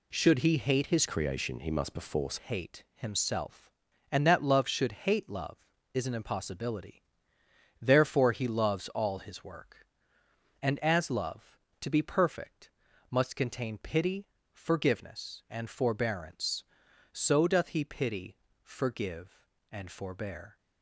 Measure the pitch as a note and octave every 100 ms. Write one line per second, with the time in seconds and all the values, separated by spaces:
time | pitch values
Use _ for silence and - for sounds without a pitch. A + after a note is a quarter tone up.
0 | _ - E3 C#3 C#3+ A#2+ - C3+ C#3+ E3
1 | - - D2 C2+ - A#1+ D#2 D#2 C#2 -
2 | - D2+ C#2 - - G#2+ - - _ _
3 | G#2+ G2+ - G2+ D2 - _ _ _ _
4 | _ D3 D3 F3 C#3+ C3+ C3 - B2+ A2
5 | - A3 - G2 D#2 - _ _ _ C3
6 | B2 A#2 - G2+ - F#2 A#2+ G#2 G2 _
7 | _ _ _ _ _ _ _ _ A#2 C#3+
8 | D3+ D3 B2+ A2 B2+ A2 G#2+ G2 - A2
9 | G#2+ F#2+ - F#2 G2+ F2 - - _ _
10 | _ _ _ _ _ _ C#3 C#3 D#3 E3+
11 | - A#2+ D#2+ - - _ _ _ C#3+ D3+
12 | - - F3 - - _ - _ _ _
13 | _ B2 C3 - B2 - A#2 G#2+ - D#3
14 | F3 G3 - _ _ _ - E3 C#3+ A2
15 | E2+ - - - _ A#2 A#2 - B2 G#2+
16 | A#2 F#2+ E2 - - - _ _ _ _
17 | _ - - C#3+ E3+ F3+ - D#3+ C#3+ -
18 | B2+ G2+ F#2 _ _ _ _ - B2+ A2+
19 | G2+ E2 F#2+ _ _ _ _ G#2 F#2 -
20 | F#2+ F#2 G#2 E2+ F2 _ _ _